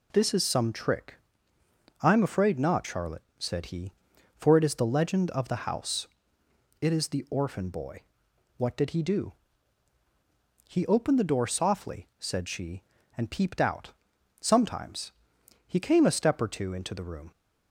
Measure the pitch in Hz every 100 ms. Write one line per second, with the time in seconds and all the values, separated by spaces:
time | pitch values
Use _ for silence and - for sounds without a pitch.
0 | _ 202 214 196 - 131 113 - - 76
1 | - - _ _ _ _ _ _ _ _
2 | 147 220 185 - 208 139 151 151 - 92
3 | 85 80 _ _ - 87 - 87 95 _
4 | _ _ _ _ 151 160 151 - 117 139
5 | 165 190 180 135 123 110 - - - -
6 | - _ _ _ _ _ _ _ 156 160
7 | 151 143 - 143 139 - 92 85 67 -
8 | _ _ _ _ _ _ 123 - 143 165
9 | 156 196 - - _ _ _ _ _ _
10 | _ _ _ _ _ _ _ 185 165 226
11 | 233 269 175 131 117 - 180 208 - 67
12 | - _ - 95 87 - 85 95 _ _
13 | _ - 117 - 190 - 123 - - _
14 | _ _ _ _ - 226 220 - - -
15 | - _ _ _ _ _ _ 180 - 339
16 | 240 - 160 - 117 - 95 92 90 92
17 | 87 80 78 _ _ _ _